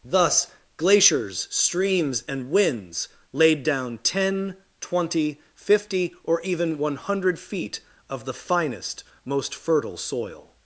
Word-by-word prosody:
Thus 175 Hz, +7 st, +4 dB, 0.3 s
glaciers, 180 Hz, -, +5 dB
streams, 175 Hz, -, +2 dB
and 135 Hz, -2 st, -6 dB
winds 120 Hz, -, 0 dB, 0.2 s
laid 155 Hz, 0 st, +4 dB
down 130 Hz, -6 st, -2 dB
ten, 195 Hz, -, 0 dB, 0.2 s
twenty, 165 Hz, -4 st, -1 dB, 0.2 s
fifty, 200 Hz, -4 st, +1 dB
or 165 Hz, 0 st, 0 dB
even 170 Hz, -3 st, -2 dB
one 150 Hz, -1 st, -1 dB
hundred 185 Hz, +2 st, -1 dB
feet -, -, -7 dB, 0.3 s
of -, -, -8 dB
the -, -, -5 dB
finest, 150 Hz, -, -3 dB, 0.2 s
most 140 Hz, +1 st, -3 dB
fertile 160 Hz, -3 st, -1 dB
soil. -, -, -7 dB
165 Hz, 120 wpm, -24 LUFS, 135-185 Hz, 0.3 s, glaciers